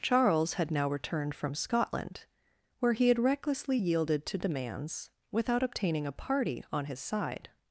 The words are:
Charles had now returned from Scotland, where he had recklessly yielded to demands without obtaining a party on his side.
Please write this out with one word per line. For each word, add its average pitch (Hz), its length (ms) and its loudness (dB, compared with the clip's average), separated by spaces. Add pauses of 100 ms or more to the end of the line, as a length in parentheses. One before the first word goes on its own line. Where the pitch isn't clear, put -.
Charles 190 520 4
had 165 180 0
now 143 180 2
returned 147 460 -2
from 143 200 -4
Scotland, - 680 -2 (540)
where 240 140 4
he 240 160 4
had 233 100 4
recklessly 262 580 0
yielded 165 500 2
to - 120 -4
demands 135 760 -4 (200)
without 240 320 0
obtaining 160 440 0
a 143 40 -2
party 214 600 -2
on 143 140 -2
his 139 160 -6
side. - 500 -4 (220)